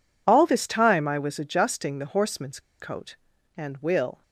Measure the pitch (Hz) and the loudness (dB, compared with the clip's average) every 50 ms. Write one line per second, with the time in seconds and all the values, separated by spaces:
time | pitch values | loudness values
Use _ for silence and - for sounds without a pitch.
0 | _ _ _ _ _ - 220 277 339 - 269 220 - - - 220 226 226 196 165 | _ _ _ _ _ 6 6 6 6 6 2 -2 0 -4 0 2 4 4 4 2
1 | 147 147 147 147 143 147 - - 151 143 - 175 202 247 - - - 147 139 135 | 0 -2 -2 -2 -4 -4 -6 -6 -10 -4 0 0 0 0 -2 -6 -6 -8 -6 -6
2 | 139 147 - 196 208 208 - - 139 127 131 - _ _ _ _ - - 135 - | -10 -4 -2 -2 -2 -2 -4 -10 -10 -12 -12 -16 _ _ _ _ -12 -10 -10 -10
3 | - - - _ _ _ _ _ _ _ _ - 151 143 139 135 135 160 185 160 | -10 -16 -20 _ _ _ _ _ _ _ _ -10 -10 -10 -10 -6 -2 0 0 0
4 | 127 127 - _ _ _ | 0 -2 -6 _ _ _